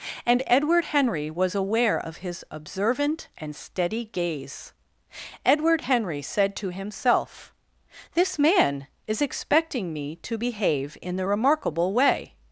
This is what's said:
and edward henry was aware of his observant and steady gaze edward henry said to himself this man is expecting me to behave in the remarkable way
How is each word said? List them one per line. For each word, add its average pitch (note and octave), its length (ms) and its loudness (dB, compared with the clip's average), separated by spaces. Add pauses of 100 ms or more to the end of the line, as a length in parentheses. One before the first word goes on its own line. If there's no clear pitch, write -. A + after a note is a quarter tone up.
(240)
and A#3+ 220 4
edward D4+ 380 4
henry G3+ 460 0
was F3 240 0
aware G3+ 440 2
of - 200 -6
his F3 320 -6
observant A#3 800 -2 (100)
and D3+ 180 -8
steady G3+ 500 -2
gaze D#3+ 680 -4 (720)
edward D4+ 380 4
henry G#3 400 0
said G3+ 340 0
to G3 140 -4
himself G3 840 -2 (600)
this - 240 2
man G3 500 4 (200)
is G#3+ 140 -2
expecting C#4 720 0
me D3 300 -6
to A3+ 160 -4
behave G3 640 -2
in F3+ 140 -4
the F#3 100 -2
remarkable G3 680 0
way A#3+ 400 0 (180)